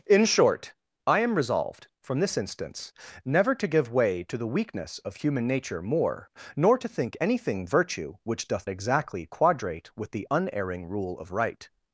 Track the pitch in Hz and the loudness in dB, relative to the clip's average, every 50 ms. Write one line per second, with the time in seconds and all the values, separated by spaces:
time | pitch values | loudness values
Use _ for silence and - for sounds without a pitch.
0 | _ - 202 196 226 208 - - 151 110 87 - - - _ _ _ _ _ _ | _ 6 6 6 6 6 6 6 6 6 4 2 -6 -18 _ _ _ _ _ _
1 | _ 131 151 202 226 240 220 170 131 110 110 85 62 50 - - - _ _ _ | _ 2 2 2 2 2 2 0 0 2 0 0 0 -2 -8 -14 -20 _ _ _
2 | _ - 127 139 190 202 - 131 104 95 - - 92 73 - - - - _ - | _ -4 -2 -2 0 0 0 -4 -4 -4 -8 -10 -10 -10 -10 -14 -14 -14 _ -20
3 | - - - - _ 127 139 175 196 247 262 - - 175 151 156 139 110 117 127 | -20 -20 -20 -12 _ 0 2 2 4 2 0 0 -2 2 2 2 2 2 2 2
4 | 120 101 92 87 90 - - 117 117 110 123 196 226 - - 101 78 - - - | 4 4 2 -2 -4 -6 -6 -4 -4 -2 -2 -2 -4 -4 -6 -10 -10 -8 -12 -10
5 | _ - - - - 147 143 127 117 123 131 135 131 - 98 82 87 104 143 170 | _ -12 -10 -2 -2 -2 0 0 0 0 -2 -2 -4 -6 -8 -6 -4 -2 0 0
6 | 127 85 64 - - _ _ - - - - 139 156 202 254 254 - 226 - - | 0 0 -2 -4 -12 _ _ -20 -20 -10 -2 2 4 4 4 4 0 -6 -4 -4
7 | 131 110 - - 160 202 254 240 - - 107 95 90 87 - 165 175 - - - | -4 -4 -2 -2 0 0 0 0 0 -2 -4 -2 -2 2 4 2 4 2 -4 -8
8 | 80 69 - _ _ 110 113 - - - 113 98 - 101 95 95 98 113 131 151 | -8 -8 -10 _ _ -4 -4 -4 -2 -4 -4 -4 -4 -6 -8 -4 -2 0 0 0
9 | 147 - - 85 80 _ - - 151 170 175 123 110 90 80 82 _ - _ 110 | 0 -4 -10 -10 -10 _ 0 2 4 4 4 2 -4 -6 -6 -8 _ -16 _ -10
10 | 107 - - 104 - - 139 165 190 185 - 104 95 92 90 90 87 85 98 104 | -10 -6 -6 -8 -4 0 0 0 0 -2 -2 -4 -4 -2 -4 -6 -6 -6 -4 -4
11 | 98 90 90 - 90 92 90 107 113 107 - _ - - _ _ _ _ | -4 -4 -6 -8 -10 -6 -2 -2 -2 -2 -4 _ -20 -20 _ _ _ _